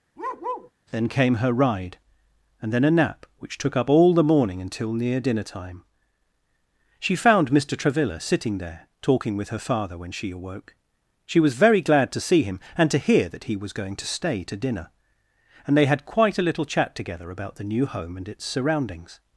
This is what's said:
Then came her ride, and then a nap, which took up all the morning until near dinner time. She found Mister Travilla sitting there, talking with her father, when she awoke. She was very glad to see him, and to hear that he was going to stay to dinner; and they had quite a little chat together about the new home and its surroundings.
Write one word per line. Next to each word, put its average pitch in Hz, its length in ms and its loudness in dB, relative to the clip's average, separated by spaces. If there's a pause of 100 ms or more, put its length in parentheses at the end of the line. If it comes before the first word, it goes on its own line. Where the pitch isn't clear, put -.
(880)
Then 117 180 -2
came 127 280 2
her 123 160 0
ride, 113 460 -2 (640)
and 110 100 -4
then 123 120 2
a 151 60 4
nap, 160 360 0 (140)
which - 180 -14
took - 180 -4
up 123 140 0
all 170 240 8
the 165 100 4
morning 123 380 2
until 110 320 -6
near 123 260 -2
dinner 117 240 -2
time. 90 400 -14 (1120)
She - 180 -2
found 180 360 4
Mister 143 240 2
Travilla 131 440 -2
sitting 110 380 -2
there, 85 300 -12 (140)
talking 117 340 0
with 101 140 -4
her 110 100 -6
father, 101 380 -4
when 87 140 -12
she 101 180 -8
awoke. 92 440 -14 (520)
She - 140 4
was 151 140 4
very 196 280 6
glad 139 300 4
to 110 100 -4
see 170 200 2
him, 95 180 -4 (160)
and 165 140 4
to 147 80 2
hear 139 300 2
that - 160 -14
he 110 120 -4
was 98 160 -8
going 98 260 -8
to - 80 -12
stay 120 380 -6
to - 120 -10
dinner; 101 340 -4 (760)
and 143 100 4
they 147 100 6
had 139 200 0
quite 220 320 2
a 196 40 0
little 165 220 0
chat - 320 -2
together 85 340 -8
about 98 260 -10
the 104 80 -12
new 110 220 0
home 90 300 -8
and 92 100 -10
its - 200 -14
surroundings. 127 760 -4 (160)